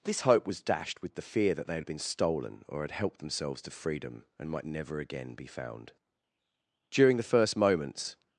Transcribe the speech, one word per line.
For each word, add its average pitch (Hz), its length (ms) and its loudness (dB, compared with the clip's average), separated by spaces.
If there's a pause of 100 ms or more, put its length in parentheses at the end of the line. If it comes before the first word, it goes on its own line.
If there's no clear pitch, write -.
This - 180 -4
hope 120 260 6
was 95 160 -6
dashed - 400 -2
with 90 100 -8
the - 80 -8
fear 101 320 2
that 76 140 -4
they 82 80 -4
had 80 100 -6
been 76 140 -8
stolen, 64 680 -2
or 73 140 -6
had 73 100 -4
helped - 280 -4
themselves 73 440 -6
to - 80 -12
freedom, 67 540 -6 (140)
and 78 100 -8
might 78 160 -6
never 76 360 -6
again 65 340 -10
be 65 120 -14
found. 57 460 -12 (960)
During 131 280 6
the 117 140 -2
first 113 240 6
moments 95 600 2 (220)